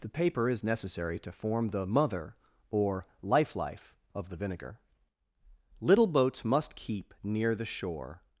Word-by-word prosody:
The 110 - -9
paper 145 -4 +1
is 120 -3 -1
necessary 90 -6 -2
to - - -11
form 110 +4 -1
the 100 -2 -2
"mother," 105 - +1 0.4
or 100 -3 +1 0.2
life - - +3
life - - -7 0.2
of 100 -3 -7
the 90 - -9
vinegar. 95 -2 -7 1.0
LITTLE 215 +5 +7
BOATS 130 -6 +3
MUST 140 +6 +2
KEEP 105 -5 -7
NEAR 110 +3 +1
THE 115 +1 -4
SHORE. 85 - -6
110 Hz, 150 wpm, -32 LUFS, 95-120 Hz, 1.0 s, LITTLE